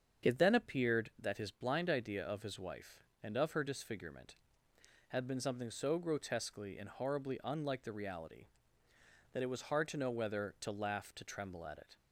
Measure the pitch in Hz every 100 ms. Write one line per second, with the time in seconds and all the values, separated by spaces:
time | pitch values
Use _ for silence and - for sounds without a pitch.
0 | _ _ - 127 175 240 - 135 120 113
1 | 110 - 110 101 104 _ 120 151 175 139
2 | 110 101 80 101 104 95 90 65 - -
3 | - _ 110 110 156 165 139 135 - 104
4 | 85 67 - - _ _ _ _ - -
5 | _ 127 127 131 135 123 117 - 139 165
6 | 170 147 - 117 - - 101 87 98 -
7 | 131 143 135 131 117 156 143 131 - 104
8 | 101 87 80 - - _ _ _ _ -
9 | - - - - 127 123 - 151 160 151
10 | 131 117 110 104 104 - - 104 104 104
11 | - - - - 98 85 80 71 - -
12 | _